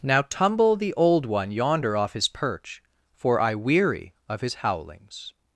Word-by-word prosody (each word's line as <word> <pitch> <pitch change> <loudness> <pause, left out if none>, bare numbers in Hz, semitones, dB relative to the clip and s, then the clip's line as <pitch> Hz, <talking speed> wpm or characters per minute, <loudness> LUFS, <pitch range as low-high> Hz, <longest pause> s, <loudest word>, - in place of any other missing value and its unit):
Now 135 0 +4
tumble 215 +9 +3
the 205 -3 -4
old 170 -3 +4
one 100 -3 -3
yonder 120 0 0
off 105 0 -2
his - - +2
perch, - - -7 0.3
for 120 -2 +1
I 115 -1 +1
weary 135 - 0
of 105 +1 -7
his 125 -1 -4
howlings." - - -7
135 Hz, 160 wpm, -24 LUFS, 110-170 Hz, 0.3 s, Now